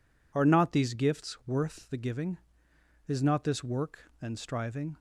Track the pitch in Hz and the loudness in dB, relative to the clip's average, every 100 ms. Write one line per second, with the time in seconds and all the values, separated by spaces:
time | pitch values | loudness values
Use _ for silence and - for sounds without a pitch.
0 | _ _ _ 139 143 165 170 151 127 117 | _ _ _ 4 6 6 4 2 0 0
1 | 139 156 - - - 131 151 - - 131 | 0 0 -10 -14 -4 -2 -2 -8 -10 -6
2 | 120 120 170 175 _ _ _ _ _ _ | -6 -4 -6 -8 _ _ _ _ _ _
3 | - 139 139 147 - 135 123 123 156 - | -6 2 2 2 0 -4 -4 -4 -4 -10
4 | - _ 117 110 - 123 117 123 151 147 | -20 _ -10 -8 -6 -6 -4 -6 -8 -8